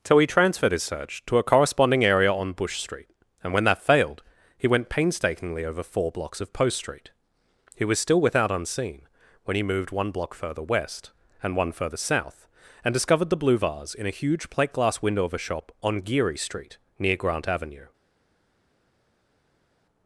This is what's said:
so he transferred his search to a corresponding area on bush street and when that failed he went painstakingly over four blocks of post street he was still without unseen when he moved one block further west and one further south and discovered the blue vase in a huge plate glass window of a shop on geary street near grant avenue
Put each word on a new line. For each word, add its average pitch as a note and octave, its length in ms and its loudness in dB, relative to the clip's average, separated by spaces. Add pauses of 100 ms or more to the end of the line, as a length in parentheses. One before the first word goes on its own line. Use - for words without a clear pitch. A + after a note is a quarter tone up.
so D3+ 140 6
he D3+ 100 8
transferred F3 460 2
his E2 100 -2
search - 440 -10
to A#2+ 100 2
a A#2+ 60 4
corresponding C3 600 4
area G2 300 6
on F#2+ 180 -4
bush F2+ 280 -6
street - 300 -12 (340)
and F2+ 100 -4
when G2+ 100 2
that G#2 200 2
failed G#2+ 400 2 (340)
he - 100 -2
went A#2+ 220 2
painstakingly F2+ 760 -2
over D#2+ 200 -6
four E2+ 280 -2
blocks - 300 -10
of G2 120 -10
post B2+ 240 0
street - 360 -12 (640)
he A2 100 -2
was G#2+ 140 0
still E3 200 2
without A#2 320 2
unseen F2 520 -6 (420)
when F#2+ 100 -4
he G#2 80 0
moved F#2+ 280 -2
one G2 200 -2
block F2+ 220 -6
further D#2+ 300 -10
west - 480 -6 (320)
and F#2 120 -4
one F2 160 0
further E2 260 -6
south F#2+ 500 -4 (360)
and A#2+ 100 0
discovered D#3+ 360 0
the E3+ 80 2
blue C3+ 200 4
vase E2 360 -4
in G#2 120 -10
a - 160 -6
huge D3+ 280 -4
plate C#3 240 -2
glass A#2 280 0
window G2+ 240 0
of E2+ 80 -4
a F2 40 -6
shop - 340 -8 (120)
on G#2 180 0
geary G#2+ 360 -2
street - 400 -10 (200)
near F#2+ 180 2
grant E2+ 320 -4
avenue D#2 400 -6 (2250)